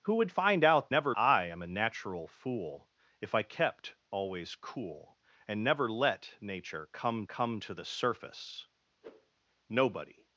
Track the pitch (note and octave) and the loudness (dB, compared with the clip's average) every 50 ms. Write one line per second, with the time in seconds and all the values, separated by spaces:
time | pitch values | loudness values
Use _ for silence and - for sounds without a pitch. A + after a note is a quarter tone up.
0 | _ G3 A3 A3+ A3+ F3+ - - F3+ G3+ G3+ F3 D3+ D#3 D#3+ D3 - - C3 D#3 | _ 0 2 2 2 0 0 2 4 4 6 8 8 8 8 6 4 4 0 2
1 | C#3+ C#3+ A#2+ G#2 A#2 C3 C#3 G#2 F2 F2 E2+ E2+ F2 E2+ F2+ G2+ G#2+ A2+ - - | 2 2 2 4 6 6 6 6 4 0 -4 -8 -8 -4 -2 0 0 0 -2 -6
2 | - G2+ F#2 F2 D#2+ D2+ - _ - C3 B2 A2 F2 D2+ C#2+ C#2+ _ _ _ _ | -8 -6 -6 -6 -8 -10 -16 _ -6 -4 -4 -4 -4 -6 -10 -12 _ _ _ _
3 | _ _ _ _ G#2+ G2 - A2 G#2 _ - - E3+ C3+ - _ - - - _ | _ _ _ _ -6 -2 -2 -2 -2 _ -2 0 0 0 0 _ -16 -18 -18 _
4 | _ _ - G2 G2 F#2+ F#2+ F2 E2+ - - _ - - - C#3 A2+ E2+ D2+ D2+ | _ _ -4 -4 -4 -2 -4 -6 -8 -10 -12 _ -12 -10 -8 -8 -8 -8 -10 -12
5 | - - _ _ _ _ _ _ _ - G#2 G#2 A2 C3 D#3 C#3+ C3+ A2+ A2 A#2 | -18 -20 _ _ _ _ _ _ _ -4 -2 0 2 2 2 2 2 -2 2 2
6 | C#3 C3+ G2 - - - - _ G#2+ G2+ F#2+ F2+ F2 - - D#2 D2+ _ - - | 2 2 2 0 -10 -20 -18 _ -10 -8 -8 -8 -8 -10 -10 -10 -12 _ -12 -2
7 | - A#2+ A2+ A2+ G2+ - - - A#2+ A#2 A2+ G#2 - - F#2+ F2 F2 - - - | -2 -2 -2 -2 -6 -6 -4 -4 -2 -2 -2 -6 -8 -10 -10 -10 -10 -10 -6 -2
8 | - B2 A2 - - - - - - - - - - _ _ _ _ _ _ _ | 0 -2 -2 -2 -10 -16 -16 -16 -16 -16 -16 -16 -18 _ _ _ _ _ _ _
9 | _ - - - _ _ _ _ _ _ _ _ _ _ A2 B2 C3+ B2 F#2+ F2 | _ -20 -20 -20 _ _ _ _ _ _ _ _ _ _ 2 2 2 2 0 -4
10 | C#2+ - - _ _ _ _ | -12 -12 -16 _ _ _ _